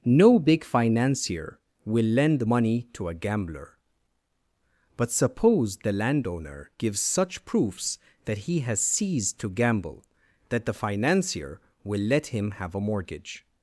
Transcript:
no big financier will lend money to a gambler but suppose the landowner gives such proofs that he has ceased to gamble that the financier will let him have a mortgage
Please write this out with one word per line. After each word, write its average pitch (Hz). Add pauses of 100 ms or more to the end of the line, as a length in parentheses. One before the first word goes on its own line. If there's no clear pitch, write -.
no 190
big 156
financier 117 (260)
will 113
lend 127
money 117
to 90
a 85
gambler 85 (1160)
but 120
suppose 143
the 104
landowner 90
gives 107
such -
proofs - (260)
that 107
he 165
has 113
ceased 127
to 110
gamble 107 (460)
that 120
the 113
financier 104 (220)
will 101
let 131
him 104
have 92
a 98
mortgage 98 (180)